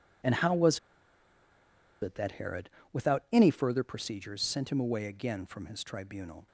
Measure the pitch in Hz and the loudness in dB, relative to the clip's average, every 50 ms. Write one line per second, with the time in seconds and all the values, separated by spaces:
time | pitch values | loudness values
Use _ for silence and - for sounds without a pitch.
0 | _ _ _ _ - 131 123 - - 170 180 175 170 165 151 - _ _ _ _ | _ _ _ _ 0 0 2 2 2 2 4 6 4 4 4 2 _ _ _ _
1 | _ _ _ _ _ _ _ _ _ _ _ _ _ _ _ _ _ _ _ _ | _ _ _ _ _ _ _ _ _ _ _ _ _ _ _ _ _ _ _ _
2 | 104 92 - - 104 98 - - 101 95 90 90 87 - _ - - _ - 131 | -8 -6 -4 -4 -6 -6 -6 -8 -8 -8 -8 -8 -10 -12 _ -20 -20 _ -8 -2
3 | - 147 139 139 _ _ - 240 220 165 - - 139 123 120 131 123 - - - | 2 2 2 2 _ _ 6 8 8 8 6 4 0 0 0 0 -2 -4 -8 -10
4 | - - 110 98 - 104 101 101 - - - 143 131 - 147 135 127 120 117 107 | -8 -8 -8 -8 -8 -10 -8 -6 -6 -4 -4 -4 -4 -2 -2 -2 0 0 -2 -2
5 | 104 104 101 101 - 123 110 95 92 - - 107 95 92 113 - - - - 101 | -4 -6 -8 -6 -4 -4 -4 -4 -8 -10 -10 -12 -12 -10 -10 -12 -10 -10 -10 -10
6 | 98 98 107 98 92 85 78 80 - _ | -10 -10 -10 -10 -10 -10 -12 -16 -18 _